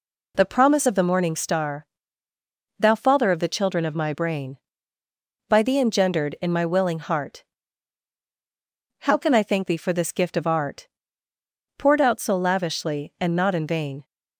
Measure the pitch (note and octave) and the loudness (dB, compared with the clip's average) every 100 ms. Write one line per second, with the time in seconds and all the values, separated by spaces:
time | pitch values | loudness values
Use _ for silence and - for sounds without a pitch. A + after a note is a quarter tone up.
0 | _ _ _ - F#3+ - C4+ D4 C4 F#3+ | _ _ _ -2 0 4 4 4 2 2
1 | F3+ F#3 F3 D#3+ - E3 D3+ D3 _ _ | 0 0 -2 -4 -4 -4 -4 -8 _ _
2 | _ _ _ _ _ _ _ _ G#3+ A3 | _ _ _ _ _ _ _ _ 2 2
3 | C4 C#4 A3 E3+ E3+ - G3 F3 D#3+ D#3 | 2 4 2 0 -2 -2 -2 0 -2 -4
4 | D3+ D3 E3 D#3 C3 C#3 _ _ _ _ | -4 -4 -4 -4 -8 -14 _ _ _ _
5 | _ _ _ _ _ G#3+ A3 C#4 B3 - | _ _ _ _ _ 2 2 2 0 2
6 | F#3 E3+ D3 D3 F3 E3+ E3+ F#3 F3+ E3 | 2 2 -2 -4 -2 0 0 0 0 -4
7 | D3+ D#3 - - _ _ _ _ _ _ | -4 -4 -4 -14 _ _ _ _ _ _
8 | _ _ _ _ _ _ _ _ _ _ | _ _ _ _ _ _ _ _ _ _
9 | - D4+ D#4+ A#3+ G#3 G3 F#3+ E3 - F3 | -2 0 2 2 2 -2 -2 -2 -2 -2
10 | E3 - F3 E3+ E3 D#3+ D3+ - - _ | -4 -2 -2 -2 -2 -2 -4 -8 -20 _
11 | _ _ _ _ _ _ _ - C#4 D4 | _ _ _ _ _ _ _ -2 2 4
12 | C4 A#3 - F#3+ F3+ F#3+ F3 - E3 D3 | 2 0 -2 0 0 0 -2 -4 -4 -6
13 | D3 _ F3+ E3+ F#3+ F3+ D#3 E3 D3 C3+ | -8 _ -2 0 0 -2 -2 -4 -4 -10
14 | - _ _ | -16 _ _